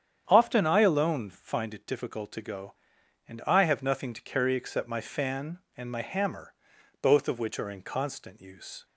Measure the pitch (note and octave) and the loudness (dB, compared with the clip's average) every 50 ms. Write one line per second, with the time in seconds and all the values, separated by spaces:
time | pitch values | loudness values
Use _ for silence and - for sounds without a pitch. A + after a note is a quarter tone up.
0 | _ _ _ _ _ - F3+ A3 A#3 - - A3+ F3 D#3 E3 G3+ A3 F#3+ D3+ C#3+ | _ _ _ _ _ 8 8 8 8 6 2 2 4 6 4 6 6 6 4 4
1 | D3+ E3+ E3 C3+ G#2+ G2 - - _ - - B2 A2+ A2 G#2+ G2 _ - C3 A2+ | 2 2 0 -2 -4 -8 -10 -16 _ -4 -2 -2 -2 -2 -6 -10 _ -6 -4 -4
2 | - A2+ - A2 G#2 - - A2 G#2 - G2+ F#2+ G2 G2 _ _ _ _ _ _ | -4 -6 -4 -6 -6 -6 -8 -10 -6 -6 -6 -6 -8 -12 _ _ _ _ _ _
3 | _ _ _ _ _ - B2 A2+ - - D#3+ G3 F#3+ D#3+ C#3+ C3 C3+ C3+ C3+ - | _ _ _ _ _ -14 -14 -8 -2 2 2 4 4 4 0 0 0 -2 -2 -2
4 | C#3 B2+ A2+ - _ - - C3+ B2+ C3 C3 B2+ B2 - - B2+ A2+ A#2 A#2 A2+ | -4 -8 -8 -10 _ -4 -2 0 2 2 0 -2 -4 -4 -4 -4 -4 -2 -6 -6
5 | A2 - - - C#3 C3 C3+ C3+ C#3+ D#3 F3 F3+ _ _ _ - B2 B2 B2 A#2 | -6 -6 -4 -4 -4 -2 -4 -6 -6 -8 -10 -12 _ _ _ -12 -10 -6 -6 -6
6 | A#2+ - - F#3+ G3+ F3+ A2 E2+ D#2 - _ _ _ _ _ - - _ _ _ | -8 -4 -2 -2 -2 -2 -4 -8 -14 -16 _ _ _ _ _ -20 -20 _ _ _
7 | - C3+ C#3+ C#3+ - - B2+ A#2 A#2 G#2+ - - A2+ G2+ G2+ F#2+ F#2 - - C3 | 6 6 6 6 4 0 -2 -2 -2 -4 -2 -4 -6 -6 -6 -8 -10 -6 -4 -4
8 | C#3 C#3+ - - - A2 F#2+ - F#2+ F#2+ F#2+ F2+ - - - - - _ _ | -4 -4 -6 -12 -16 -16 -18 -16 -18 -18 -16 -16 -16 -16 -16 -16 -18 _ _